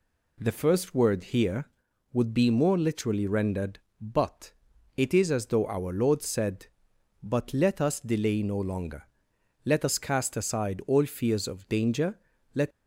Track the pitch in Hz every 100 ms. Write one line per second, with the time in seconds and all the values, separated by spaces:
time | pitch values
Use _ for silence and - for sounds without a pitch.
0 | _ _ _ - 110 - 151 185 - 131
1 | 117 98 - 120 101 101 151 _ _ _
2 | _ 123 117 113 120 113 165 185 160 -
3 | 117 104 101 107 104 98 98 98 _ _
4 | 110 147 123 _ - _ _ _ _ -
5 | 131 180 185 131 113 117 107 98 90 92
6 | 127 151 - - 104 95 - _ _ _
7 | _ _ 101 120 - 131 185 190 147 -
8 | 117 110 107 107 104 101 95 92 85 73
9 | - _ _ _ _ _ 139 151 143 -
10 | - 135 - 120 - 113 104 95 - 139
11 | 147 - 117 107 - 95 - 110 113 117
12 | 170 220 _ _ _ 135 147 _